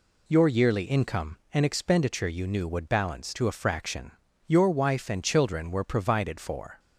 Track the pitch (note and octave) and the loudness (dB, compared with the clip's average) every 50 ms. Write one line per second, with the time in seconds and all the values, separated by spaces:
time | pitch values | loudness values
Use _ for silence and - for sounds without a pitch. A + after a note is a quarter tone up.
0 | _ _ _ _ _ _ D3+ D#3+ E3 D#3 B2 A2+ B2 A#2+ G#2+ G2+ F2+ - C#3 C#3 | _ _ _ _ _ _ 4 4 4 6 4 4 4 4 4 0 -2 0 0 0
1 | B2+ - - F#2+ D#2+ D#2 D#2 _ _ _ - D3 C#3+ C#3 - - - - F3+ F3 | 0 0 -2 -4 -4 -6 -10 _ _ _ 0 0 0 0 -2 -4 0 2 2 2
2 | D3 A#2 - - - F2 E2 F2 F#2 F#2 G2+ G2+ F2+ E2 E2+ F2 D#2+ - A#2+ G#2+ | 2 0 -2 -2 -4 -4 -2 -4 -4 -2 -2 -2 -2 -2 -4 -4 -2 0 0 0
3 | G2 F2 D2 C2 - - - - B2+ G#2+ - - - G#2+ E2+ D#2+ - - - D2+ | 0 -2 -6 -8 -10 -12 -4 -2 -2 -2 -2 -2 -2 -2 -2 -2 -6 -8 -10 -10
4 | B1+ - - _ _ _ _ _ _ - D#3 E3+ F#3+ F#3+ E3 C#3 C3+ C#3 C3+ C3 | -12 -14 -20 _ _ _ _ _ _ 2 4 4 4 4 2 2 0 0 0 -2
5 | - - G#2+ F#2 - - - D#3 C#3 G#2 F2 D#2+ D#2+ E2+ F2 F#2+ G2 - - A#2 | -2 -4 -4 -4 -2 2 4 4 2 2 0 -6 -6 -2 -2 -2 -2 0 -2 -2
6 | F#2 - A2+ G#2+ G2 E2 D#2 - - - D#2 - - - - _ _ _ _ | 2 2 0 2 0 -4 -6 -8 -8 -8 -8 -8 -8 -14 -18 _ _ _ _